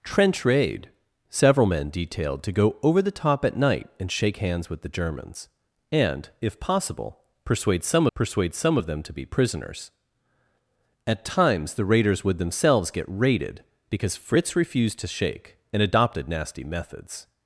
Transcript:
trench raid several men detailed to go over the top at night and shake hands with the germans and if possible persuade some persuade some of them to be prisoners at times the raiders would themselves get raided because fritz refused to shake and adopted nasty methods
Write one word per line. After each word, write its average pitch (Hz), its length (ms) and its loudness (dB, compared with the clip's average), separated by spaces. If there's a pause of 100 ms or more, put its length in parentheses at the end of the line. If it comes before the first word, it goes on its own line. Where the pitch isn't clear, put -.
trench - 400 2
raid 127 460 0 (400)
several 135 380 6
men 76 220 0
detailed 76 540 -4
to 104 80 -4
go 101 320 2
over 165 180 4
the 196 100 -2
top 147 340 0
at - 100 0
night 123 320 2 (120)
and 92 120 -6
shake 107 260 0
hands 87 320 -2
with 80 120 -8
the 87 80 -10
germans - 580 -6 (440)
and 82 380 0 (120)
if - 180 -4
possible 175 600 -4 (260)
persuade 98 380 0
some 165 320 2
persuade 98 380 0
some 160 240 0
of 87 80 -2
them 78 180 -6
to - 100 -14
be 67 120 -8
prisoners - 680 -4 (1120)
at 113 200 -2
times 107 500 0
the 104 100 0
raiders 104 380 4
would 95 140 0
themselves 92 520 2
get - 180 -6
raided 98 560 -2 (260)
because - 260 -2
fritz - 400 0
refused 127 440 0
to - 80 -8
shake - 500 -6 (140)
and 104 100 2
adopted 104 480 0
nasty 76 340 -6
methods - 640 -10 (180)